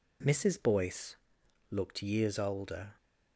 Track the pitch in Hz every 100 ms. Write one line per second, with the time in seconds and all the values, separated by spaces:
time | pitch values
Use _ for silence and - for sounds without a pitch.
0 | _ _ 139 147 208 - 123 101 92 -
1 | - - _ _ _ _ _ 98 92 -
2 | 101 107 107 101 101 98 98 87 101 -
3 | _ _ _